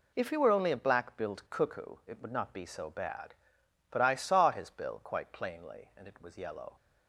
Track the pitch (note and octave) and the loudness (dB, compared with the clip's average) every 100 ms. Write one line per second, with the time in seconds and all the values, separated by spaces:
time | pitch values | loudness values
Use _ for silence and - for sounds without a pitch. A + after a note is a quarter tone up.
0 | _ - B3 D#4 C4 G3+ F#3 C3 C3+ B2 | _ -4 -2 4 6 6 4 2 4 4
1 | - - G#2+ G2 _ - D3+ - - - | 2 -4 -4 -4 _ -2 -2 -2 -12 -16
2 | - G#2+ A#2 B2 G2+ G2 F2 - D#2 F2 | -16 -12 -6 -4 -4 -8 -12 -10 -10 -6
3 | F2 - - - _ _ _ _ _ A#2+ | -8 -8 -12 -20 _ _ _ _ _ 2
4 | B2+ C3 - F#3+ D#3+ G#2 - - C2 A1 | 2 2 2 6 6 4 -10 -8 -8 -8
5 | - F2 C#2+ - G2+ E2+ E2+ G#1 - - | -6 -6 -6 -8 -8 -8 -14 -16 -18 -20
6 | G2 - - - F2 C#2+ B1+ - _ _ | -20 -18 -18 -10 -10 -8 -12 -16 _ _